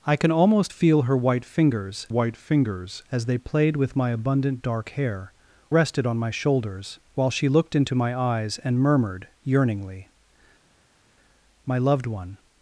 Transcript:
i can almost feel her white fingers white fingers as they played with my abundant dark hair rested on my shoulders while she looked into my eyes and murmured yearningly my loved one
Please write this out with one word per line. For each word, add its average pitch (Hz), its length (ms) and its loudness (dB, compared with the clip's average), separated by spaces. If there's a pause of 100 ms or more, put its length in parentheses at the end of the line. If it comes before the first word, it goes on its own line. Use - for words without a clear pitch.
i 151 100 2
can 165 160 2
almost 190 420 4
feel 156 320 4
her 131 140 2
white 123 280 0
fingers 110 600 0
white 117 300 -2
fingers 104 760 -2
as 123 140 -4
they 123 120 -2
played 151 380 0
with 135 220 -2
my 123 140 0
abundant 131 520 -2
dark 113 280 -4
hair 104 420 -6 (360)
rested 147 380 0
on 117 100 -2
my 113 140 -2
shoulders 110 680 -4 (160)
while 131 140 0
she 139 200 -2
looked 156 260 2
into 139 200 2
my 123 240 -2
eyes 113 460 -2
and 123 140 0
murmured 120 500 0 (160)
yearningly 101 680 -2 (1500)
my 127 140 -2
loved 127 260 0
one 98 320 -8 (240)